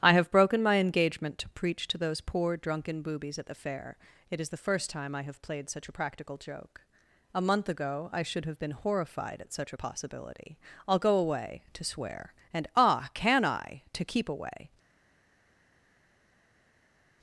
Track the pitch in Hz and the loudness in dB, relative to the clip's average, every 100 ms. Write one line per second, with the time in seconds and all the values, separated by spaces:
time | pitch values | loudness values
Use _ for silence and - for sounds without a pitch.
0 | 175 175 170 190 190 226 220 202 185 170 | 10 8 8 6 6 6 4 4 4 4
1 | 165 - 151 - - - 175 170 - 165 | 2 2 -8 -8 -12 -4 -4 -4 -6 -2
2 | 165 156 - 180 170 165 160 156 151 160 | -2 -2 -4 0 0 0 -2 -4 -4 -6
3 | 156 151 143 147 - 147 147 135 117 - | -4 -4 -6 -8 -10 -8 -6 -6 -10 -16
4 | - _ _ 160 160 165 - 190 - 156 | -20 _ _ -6 -4 -4 0 0 -2 -6
5 | 139 143 139 139 - 151 135 151 - - | -6 -6 -8 -12 -8 -8 -6 -10 -12 -4
6 | 156 - 147 143 - 143 - - _ _ | -6 -4 -12 -12 -10 -12 -14 -20 _ _
7 | _ _ _ 185 185 202 202 160 139 143 | _ _ _ -2 2 2 2 -2 -2 -4
8 | 175 170 160 175 156 151 151 143 208 202 | -4 -4 -2 -4 -4 -4 -6 -4 -2 0
9 | 165 - - - - - 139 - 127 - | -2 -6 -8 -8 -10 -8 -8 -6 -6 -6
10 | 139 127 - - - 151 - - - 190 | -8 -10 -12 -14 -16 -18 -20 -14 2 4
11 | 214 202 165 139 110 - - - - - | 6 6 4 0 -4 -10 -16 -8 -8 -6
12 | 113 50 - _ _ 165 151 - 233 151 | -6 -8 -12 _ _ -6 0 6 6 6
13 | 135 - 214 269 180 117 50 - - - | 0 0 4 4 4 0 -6 -16 -14 -8
14 | 175 - - 147 69 - - _ _ _ | -2 -2 -2 -6 -8 -10 -18 _ _ _
15 | _ _ _ _ _ _ _ _ _ _ | _ _ _ _ _ _ _ _ _ _
16 | _ _ _ _ _ _ _ _ _ _ | _ _ _ _ _ _ _ _ _ _
17 | _ _ | _ _